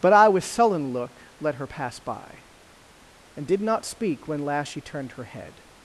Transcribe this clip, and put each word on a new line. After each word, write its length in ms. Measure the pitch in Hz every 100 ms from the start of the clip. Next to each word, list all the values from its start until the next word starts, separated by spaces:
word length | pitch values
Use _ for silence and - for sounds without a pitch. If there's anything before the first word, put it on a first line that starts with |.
But 120 | 180
I 140 | 208 214
with 140 | 190
sullen 480 | - - 233 175 139
look 300 | 123 123 - - -
let 160 | 151
her 120 | 127 139
pass 340 | - 127 -
by. 440 | - 110 - - - - - - - - - - - -
And 100 | 143
did 140 | 196
not 240 | 214 226
speak 420 | - - 220 143 -
when 160 | 151
last 240 | 143 143 143
she 140 | 147
turned 320 | - 147 131
her 120 | -
head. 400 | 117 113 - - - -